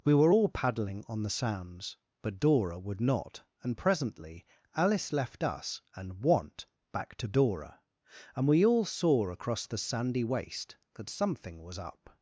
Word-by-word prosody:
We 145 - +6
were 155 +4 +8
all 210 +1 +7
paddling 110 - -2
on 110 -1 -4
the 105 - -3
sands, 95 -5 -4 0.3
but 105 -3 -5
Dora 110 - +3
would 100 +2 -8
not. 125 +1 -1 0.2
And 120 -2 -3
presently 110 - -1 0.3
Alice 185 +1 +2
left 140 -4 -3
us - - -3
and 95 +1 -10
want - - +2 0.3
back - - -6
to - - -4
Dora, 120 -2 0 0.5
and 130 +1 +1
we 155 +6 +7
all 230 0 +6
saw 145 - +2
across 105 +4 -4
the 115 - -6
sandy 125 +5 -1
waste 120 +2 -4 0.2
that - - -12
something 125 - -4
was 90 +2 -11
up. - - -13
120 Hz, 160 wpm, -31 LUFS, 95-145 Hz, 0.5 s, were